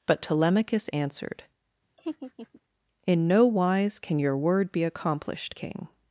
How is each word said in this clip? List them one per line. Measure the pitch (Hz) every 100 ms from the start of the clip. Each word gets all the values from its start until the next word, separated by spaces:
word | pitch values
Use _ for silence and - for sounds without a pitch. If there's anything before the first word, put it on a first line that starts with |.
But | - 156
Telemachus | - 156 165 196 220 220 -
answered, | 147 143 - - - - _ _ _ _ _ 330 - 254 - 226 - _ _ _ _ -
'In | 175 165
no | 196 247
wise | 208 180 190 202 -
can | - 151
your | 143 135
word | 156 190 190
be | 175
accomplished, | 165 - 170 151 - - -
King.' | - - - 160 _ _